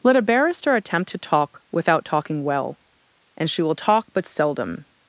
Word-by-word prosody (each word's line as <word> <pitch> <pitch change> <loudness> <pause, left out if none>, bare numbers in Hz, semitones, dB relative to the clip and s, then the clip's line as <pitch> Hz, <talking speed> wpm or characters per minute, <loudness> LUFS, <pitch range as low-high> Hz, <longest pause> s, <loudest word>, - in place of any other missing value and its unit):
Let 255 +1 +7
a 260 - +6
barrister 275 +5 +3
attempt 185 -5 -1
to - - -8
talk 150 -2 0
without 165 -1 +2
talking 150 -1 -2
well, 140 -2 -2 0.6
and 160 +1 -1
she 170 - 0
will 160 -1 0
talk 215 +6 +2
but 190 -2 -1
seldom. 150 -2 -3
170 Hz, 175 wpm, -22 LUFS, 150-225 Hz, 0.6 s, Let